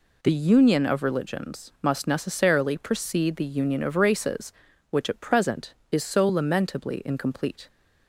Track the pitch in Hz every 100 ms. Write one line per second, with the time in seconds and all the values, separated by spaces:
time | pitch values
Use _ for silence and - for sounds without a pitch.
0 | _ _ 143 151 156 240 262 156 139 143
1 | 139 127 - - - - - _ 143 139
2 | - 151 - - 185 151 139 147 - -
3 | - 175 160 160 143 139 139 139 147 160
4 | 208 214 - - - _ _ _ _ 147
5 | - - - 240 180 113 - _ _ 156
6 | - 202 196 180 147 180 190 - 131 123
7 | - 135 131 - 143 - - _ _ _